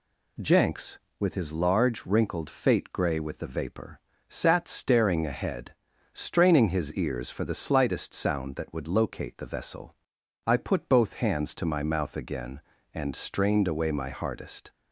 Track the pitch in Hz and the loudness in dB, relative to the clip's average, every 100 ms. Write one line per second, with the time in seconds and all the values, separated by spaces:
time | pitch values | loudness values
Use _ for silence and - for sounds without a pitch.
0 | _ _ _ - 92 175 101 - - - | _ _ _ -10 2 4 4 -2 -10 -14
1 | _ _ 98 - 78 78 90 98 127 113 | _ _ -2 -2 -4 0 2 4 2 -2
2 | - 107 110 87 78 - 139 113 - - | 0 2 2 -2 -6 0 2 2 0 -2
3 | 87 80 78 - 71 73 67 - - 80 | 0 0 -4 -6 -6 -4 -6 -8 -14 -16
4 | _ _ _ - 165 170 - - - 120 | _ _ _ -2 0 0 -2 -6 2 4
5 | 107 82 76 69 90 62 62 _ _ _ | 4 2 0 -2 -4 -6 -12 _ _ _
6 | _ - - - 180 160 104 90 71 - | _ -12 -2 4 6 8 6 2 -2 -2
7 | 80 62 64 - 82 80 - 139 123 90 | -2 -2 -6 -6 -4 -4 0 2 2 -2
8 | - - 92 69 67 67 80 80 78 101 | -6 -4 -2 -2 -4 -8 -6 -8 -2 0
9 | 113 - 65 - 73 71 - - 50 _ | 0 -4 -10 -8 -8 -8 -8 -12 -14 _
10 | _ _ _ _ - 120 - 190 _ 127 | _ _ _ _ 0 0 2 -2 _ 4
11 | 113 - 117 76 78 - 85 73 78 78 | 4 0 0 0 -2 -2 -2 0 0 -2
12 | 73 78 65 67 62 71 _ _ _ 80 | -2 -6 -6 -6 -6 -12 _ _ _ -6
13 | 71 69 - - 98 104 90 78 80 73 | -4 -4 -4 0 2 4 2 0 0 -2
14 | 67 - 78 57 - - - _ _ | -4 -4 -6 -6 -12 -14 -16 _ _